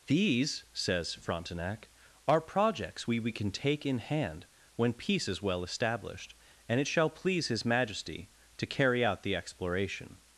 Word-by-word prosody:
"These," 140 - +3
says - - 0
Frontenac, 85 +4 -6 0.4
"are 160 - +7
projects 200 +7 0
we 115 -1 +1
we 115 0 -2
can 105 -3 -3
take 145 +10 0
in 135 -3 +1
hand 100 - -3 0.3
when 120 +1 +3
peace 185 - 0
is 100 -1 -3
well 90 -3 -1
established, - - -3 0.3
and 115 +3 +3
it 145 - +2
shall 160 +1 +4
please 170 +1 0
his 115 -2 -1
majesty 120 -5 0 0.3
to - - -2
carry 125 -3 +4
out - - +1
the 100 -1 0
exploration." 90 +1 -4
120 Hz, 155 wpm, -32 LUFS, 100-150 Hz, 0.4 s, are